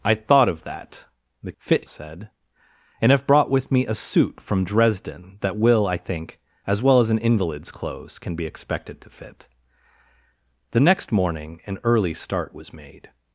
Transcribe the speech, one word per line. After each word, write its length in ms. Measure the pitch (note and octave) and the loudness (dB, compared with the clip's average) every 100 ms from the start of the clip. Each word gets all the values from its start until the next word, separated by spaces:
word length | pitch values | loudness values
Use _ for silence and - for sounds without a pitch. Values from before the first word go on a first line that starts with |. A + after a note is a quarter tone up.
"I 120 | G#2 | 2
thought 340 | A2 - C#3 A2+ | 0 4 4 4
of 140 | D#2+ | 0
that," 420 | - D2+ - - - _ _ _ | -8 -12 -12 -20 -20 _ _ _
the 80 | F#2+ - | -14 -14
fit 320 | - E3 - | -2 -2 -2
said, 440 | - D#2 E2 G2 _ _ _ _ _ _ _ | -16 -14 -14 -16 _ _ _ _ _ _ _
"and 120 | A2+ | 2
have 160 | C3+ - | 2 4
brought 240 | D3 - | 2 4
with 200 | C3+ - | -2 0
me 140 | C3 | -2
a 80 | B2+ | 0
suit 480 | A2 - F#3 A2 - | -4 0 2 2 -2
from 240 | - G2 | -4 -2
Dresden 720 | F#2 G#2 A2+ G2+ - D2 F#2 F#2+ | 0 2 2 2 -8 -12 -18 -6
that 180 | F#2+ G#2 | -4 2
will, 280 | A2+ A#2 G2+ | 2 4 2
I 120 | F2 | -2
think, 420 | - E2+ E2 - _ _ - | -4 -6 -6 -14 _ _ -4
as 160 | G2+ | 0
well 180 | C3 B2+ | 4 4
as 100 | A2+ | 4
an 100 | A2 | 0
invalid's 520 | A2+ A2+ F2 D2 D2+ | 2 0 0 -4 -10
clothes 460 | - D#2+ C2+ C2 - | -10 -8 -8 -12 -12
can 180 | - D#2+ | -8 -6
be 80 | |
expected 560 | D#2+ - - E2+ - D#2 | -8 -10 -8 -8 -8 -18
to 100 | - | -20
fit." 380 | - - - - _ _ _ _ _ _ _ _ _ _ _ _ | -18 -20 -20 -20 _ _ _ _ _ _ _ _ _ _ _ _
The 100 | A#2 | 2
next 300 | D3 F#3 - | 2 2 0
morning 500 | G#2 F2+ D#2+ D#2 E2 - | 0 0 -2 -10 -14 -10
an 120 | F#2+ | -4
early 300 | A#2 A#2 F#2 | 0 0 0
start 400 | D#2 - F#2 D#2+ | -6 -6 -6 -6
was 200 | D#2 D#2 | -12 -16
made. 360 | D#2 - - - _ _ | -18 -18 -20 -20 _ _